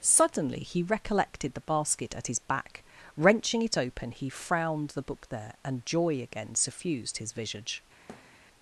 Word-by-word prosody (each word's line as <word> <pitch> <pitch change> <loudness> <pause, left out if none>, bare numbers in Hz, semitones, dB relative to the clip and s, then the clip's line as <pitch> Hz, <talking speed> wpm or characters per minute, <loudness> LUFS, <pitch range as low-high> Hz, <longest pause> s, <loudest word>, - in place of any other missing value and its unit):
Suddenly 320 - +7
he 175 - -2
recollected 190 - 0
the - - -9
basket 155 -2 0
at - - -8
his - - 0
back: - - -4 0.3
wrenching 215 +8 +6
it 230 -1 +1
open, 125 -1 -3
he 135 +2 -7
frowned 160 -1 -1
the 140 - -5
book 140 +1 -11
there, 110 -5 -9
and 130 -4 -5
joy 165 -5 +1
again 115 -1 -10
suffused 135 +1 0
his 110 0 -7
visage. 110 -1 -6
145 Hz, 155 wpm, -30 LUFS, 120-175 Hz, 0.3 s, Suddenly